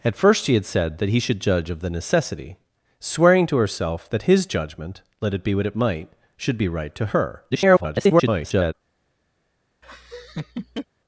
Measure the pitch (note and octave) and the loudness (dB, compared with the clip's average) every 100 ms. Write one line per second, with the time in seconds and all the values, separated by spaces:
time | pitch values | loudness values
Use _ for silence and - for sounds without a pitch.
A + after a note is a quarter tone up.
0 | A#2+ - G3 A3 - A2+ - G2+ E2 D#2+ | -4 2 4 4 2 0 0 -2 -2 -2
1 | G2 A#2+ - G2+ - F2+ D#2+ E2 F2+ E2+ | 0 0 0 -2 0 0 -2 -6 -4 -6
2 | - E3+ - D2+ C2 - _ _ _ _ | 0 0 0 -10 -12 -18 _ _ _ _
3 | - - E3+ F#3 E3+ C3+ G#2 - E2 E2+ | -10 4 6 6 4 2 0 -2 -4 -4
4 | - A2 - F#3+ F3+ F2 D#2 - D#2+ - | -6 -4 2 2 2 -4 -6 -10 -12 -14
5 | _ _ G#2 F#2+ G#2 G2 G2+ G#2+ A#2+ D#2+ | _ _ -4 -2 -2 0 -2 0 -2 -2
6 | - _ _ _ - A2+ F#2+ E2 D2+ - | -8 _ _ _ -6 -2 -2 -2 -6 -6
7 | G#2+ E3+ D#2 - _ - F#3+ F#3 D#2 D2+ | -2 -2 -2 -8 _ 0 4 4 2 0
8 | G3+ E3+ C3 F#2+ D2+ G2+ E2+ - _ _ | 4 4 4 0 0 0 0 -2 _ _
9 | _ _ _ _ _ _ _ _ - - | _ _ _ _ _ _ _ _ -20 -20
10 | - A#4+ A#4+ E4 - - - - - _ | -20 -20 -14 -12 -10 -12 -10 -12 -12 _